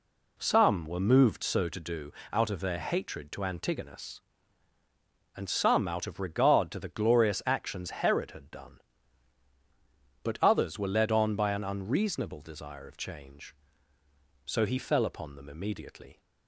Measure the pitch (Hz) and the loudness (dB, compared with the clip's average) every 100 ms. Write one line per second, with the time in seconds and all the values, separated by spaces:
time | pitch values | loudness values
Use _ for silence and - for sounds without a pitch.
0 | _ _ _ _ - 220 196 92 78 87 | _ _ _ _ 2 6 6 4 -2 0
1 | 98 131 123 - - 110 87 90 82 82 | 6 8 8 4 -2 0 0 -4 -6 -6
2 | 71 - - 107 110 92 92 87 - 180 | -6 -14 -4 0 0 0 -2 -4 -2 -4
3 | - - 73 - 95 90 - 147 71 71 | -4 -10 -10 -4 -4 -2 -4 -4 -8 -12
4 | - - _ _ _ _ _ _ _ _ | -14 -14 _ _ _ _ _ _ _ _
5 | _ _ _ - 98 - 233 226 92 87 | _ _ _ -10 -6 0 2 2 2 -2
6 | 98 87 92 82 135 131 87 95 87 - | -6 -4 -4 2 4 4 2 -6 -8 0
7 | 110 120 110 101 - 131 - 95 90 - | 4 6 4 2 -2 -2 -4 -8 -8 -2
8 | 180 180 82 - 69 69 67 65 _ _ | 0 0 -2 -12 -14 -14 -14 -20 _ _
9 | _ _ _ _ _ _ _ _ _ _ | _ _ _ _ _ _ _ _ _ _
10 | _ _ 113 110 - 202 87 - 98 104 | _ _ -6 2 4 4 0 -2 0 2
11 | 107 110 107 104 104 101 98 101 98 147 | 4 4 2 2 0 0 -2 -4 0 0
12 | 214 - 92 78 78 76 73 71 69 - | 0 -2 -6 -6 -12 -12 -10 -12 -14 -10
13 | - 78 67 71 - _ _ _ _ _ | -10 -8 -12 -16 -18 _ _ _ _ _
14 | _ _ _ _ - - 107 131 - 143 | _ _ _ _ -4 0 2 0 0 0
15 | 104 - 73 69 69 76 101 101 69 - | 0 -4 -10 -10 -12 -6 -6 -6 -10 -14
16 | 62 64 _ _ | -18 -20 _ _